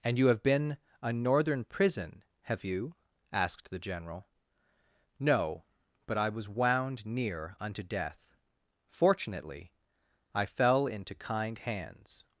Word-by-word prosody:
"And 120 +1 +1
you 130 +1 +7
have 120 -4 +5
been 140 +2 +3 0.2
a 115 -2 -1
Northern 135 +3 +3
prison, 195 - +1 0.2
have - - -3
you?" 100 - -4 0.4
asked - - -1
the 95 - -7
General. 85 0 -8 0.9
"No, - - +2 0.4
but 110 - -1
I 105 +1 +3
was 110 -1 -7
wound 125 +1 +2
near 105 -7 -4
unto 105 0 -6
death. 90 - -4 0.7
Fortunately - - +1 0.6
I - - +2
fell 130 +2 +4
into 105 -6 -7
kind 110 0 -4
hands." 105 -10 -7
115 Hz, 125 wpm, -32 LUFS, 100-130 Hz, 0.9 s, you